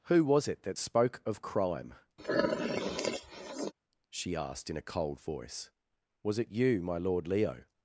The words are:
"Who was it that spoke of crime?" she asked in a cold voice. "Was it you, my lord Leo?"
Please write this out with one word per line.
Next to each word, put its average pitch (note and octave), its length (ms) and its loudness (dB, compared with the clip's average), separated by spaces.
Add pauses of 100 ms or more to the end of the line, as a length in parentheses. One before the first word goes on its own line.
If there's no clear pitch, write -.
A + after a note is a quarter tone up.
"Who E3+ 200 6
was C#3+ 220 4
it - 160 -4
that F#2+ 160 -6
spoke - 480 2
of G#2+ 160 -4
crime?" D2+ 520 -2 (2250)
she F2 280 -4
asked C#2 320 -6
in D#2+ 80 -4
a D2+ 100 -8
cold D2 320 -2
voice. C2 500 -8 (520)
"Was G#2 160 0
it A#2 140 -2
you, A#2 320 4
my F2 160 -2
lord F2+ 260 0
Leo?" F2 380 0 (200)